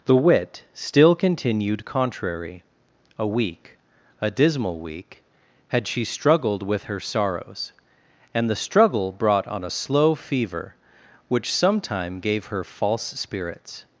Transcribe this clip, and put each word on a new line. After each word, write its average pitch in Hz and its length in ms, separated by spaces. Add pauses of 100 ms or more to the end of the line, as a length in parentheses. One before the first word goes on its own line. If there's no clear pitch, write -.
The 131 100
wit 127 480 (100)
still 156 420
continued 107 720
contrary; 90 760 (560)
a 110 80
week, 104 500 (420)
a 107 120
dismal 123 480
week, 82 440 (440)
had 120 200
she 123 160
struggled 120 600
with 101 220
her 101 140
sorrows; 98 720 (640)
and 117 160
the 107 60
struggle 123 560
brought 101 360
on 101 160
a 90 60
slow 151 460
fever, 98 600 (520)
which 120 260
sometime 101 680
gave 107 280
her 95 160
false 107 400
spirits. - 840 (160)